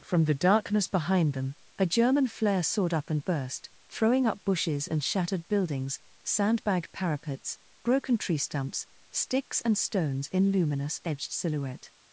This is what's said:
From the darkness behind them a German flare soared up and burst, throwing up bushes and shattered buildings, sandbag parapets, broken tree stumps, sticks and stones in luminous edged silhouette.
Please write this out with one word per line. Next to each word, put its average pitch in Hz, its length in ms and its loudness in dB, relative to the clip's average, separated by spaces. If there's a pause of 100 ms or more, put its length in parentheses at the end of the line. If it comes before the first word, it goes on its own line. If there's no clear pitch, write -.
From 165 240 2
the 151 80 2
darkness 202 540 2
behind 165 460 2
them 135 220 -4 (220)
a 190 80 2
German 247 420 2
flare 202 360 0
soared 175 300 0
up 156 160 -2
and 151 160 0
burst, 139 460 -4 (200)
throwing 247 360 2
up 208 180 -2
bushes 160 440 0
and 156 160 0
shattered 175 440 -2
buildings, 151 520 -2 (240)
sandbag 202 680 0
parapets, 151 680 -4 (240)
broken 254 340 2
tree 170 200 0
stumps, - 500 -4 (240)
sticks - 500 -4
and 220 160 2
stones 139 540 0
in 190 200 2
luminous 151 540 0
edged 156 260 -6
silhouette. 143 600 -4 (220)